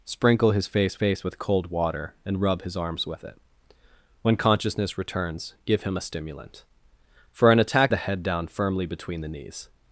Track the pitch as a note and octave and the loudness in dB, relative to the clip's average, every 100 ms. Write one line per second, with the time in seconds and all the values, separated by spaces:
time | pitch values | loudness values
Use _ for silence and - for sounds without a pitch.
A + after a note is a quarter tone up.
0 | - - A#2+ A#2 A2+ G2+ - G#2 G2 - | -14 2 4 6 4 4 0 0 0 0
1 | G#2 F#2+ F#2 - - F#2+ F2+ E2+ E2+ D2+ | -2 0 -6 -6 0 0 0 -2 -2 -2
2 | D2+ _ G2 F#2+ G2 F#2 F#2+ F2 E2 E2 | -10 _ -6 -2 0 0 -4 -6 -6 -6
3 | - D#2+ - - _ _ _ - _ _ | -8 -8 -14 -18 _ _ _ -20 _ _
4 | _ _ A#2 A2 A2+ G#2 G#2+ G#2 G2 - | _ _ 0 2 4 2 0 -2 -4 -6
5 | F#2 F#2+ F2 D#2+ - _ - G#2+ G2+ F2+ | -6 -4 -4 -6 -12 _ -2 -2 0 -6
6 | - - D#2 C#2 A#1+ - _ _ _ _ | -6 -10 -10 -12 -18 -20 _ _ _ _
7 | _ _ _ - A#2 A#2 G#2+ C3+ C3+ G2 | _ _ _ 4 6 8 4 4 2 2
8 | - F#2+ F2 E2+ E2+ - G2 F#2+ F2 F2 | -2 -4 -2 -4 -4 -2 -2 0 -4 -6
9 | - E2+ D#2 D2+ C2 - - _ _ | -8 -8 -6 -10 -12 -16 -20 _ _